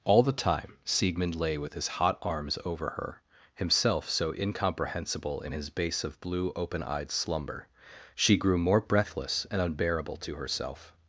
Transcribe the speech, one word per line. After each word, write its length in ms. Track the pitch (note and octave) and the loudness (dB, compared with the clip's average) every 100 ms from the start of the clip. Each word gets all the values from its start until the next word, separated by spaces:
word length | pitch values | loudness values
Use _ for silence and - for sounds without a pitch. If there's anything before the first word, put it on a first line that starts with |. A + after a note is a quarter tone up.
All 200 | - G#2 | 8 8
the 80 | C3 | 8
time 460 | C3+ F#2 D2+ - - | 2 0 0 -2 -12
Siegmund 520 | - - F#2+ E2+ F2 | -4 0 0 2 -2
lay 220 | D#2+ E2 D2+ | 0 -2 -2
with 160 | D2 | -4
his 140 | - - | -6 -6
hot 300 | - F2+ - | 2 2 2
arms 360 | F2+ D#2 D2 - | -4 -4 -4 -4
over 260 | F2+ D#2+ D#2 | -4 -4 -4
her, 300 | - - - _ - - | -4 -8 -10 _ -20 -20
himself 560 | - F2 - A#2 E2 - | -4 0 4 4 2 -2
so 240 | - D#2+ | -2 -2
incomprehensible 1080 | D#2 G2 - G2 D#2 D2+ F2 - - D#2 C#2+ | 0 -2 0 -2 0 -4 -4 -6 -6 -4 -6
in 100 | - | -6
his 180 | D2 D2 | -6 -6
base 340 | - E2+ - | -2 -2 -2
of 180 | D#2 - | -6 -6
blue, 340 | F2+ F2+ F2+ - | -4 -2 -2 -4
open 260 | F2 E2 | -4 -4
eyed 300 | D2+ D2 C#2+ | -4 -4 -4
slumber, 560 | - - D#2+ C#2+ - - _ - - - - | -6 -2 -4 -4 -10 -12 _ -20 -20 -18 -2
she 220 | - G2 | 4 6
grew 200 | F#2+ F2+ | 6 4
more 220 | F2 G#2 | 6 4
breathless 680 | - G#2 G#2 - C2+ - - | 4 2 2 -4 -4 -6 -2
and 80 | G2 | 0
unbearable 560 | F2 D2+ E2+ E2 D2+ - | 0 0 0 0 -4 -8
to 180 | - D2+ | -8 -8
herself. 580 | C2 - B1+ C2+ - _ | -6 -4 -6 -8 -16 _